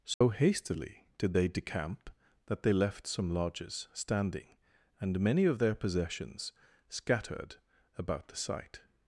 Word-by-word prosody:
So 125 0 +5
hastily 150 - +1
did 100 -3 0
they 90 0 +5
decamp 85 - -5 0.4
that - - -3
they 105 - +6
left 100 +1 +2
some 90 -5 -1
lodges 85 0 -3
standing 100 -3 -2 0.4
and 95 -1 0
many 135 - +5
of 165 -10 +5
their 110 -2 +4
possessions 90 -5 -3 0.4
scattered - - -1 0.4
about - - -4
the - - -17
site. - - -5
100 Hz, 130 wpm, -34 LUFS, 90-110 Hz, 0.4 s, they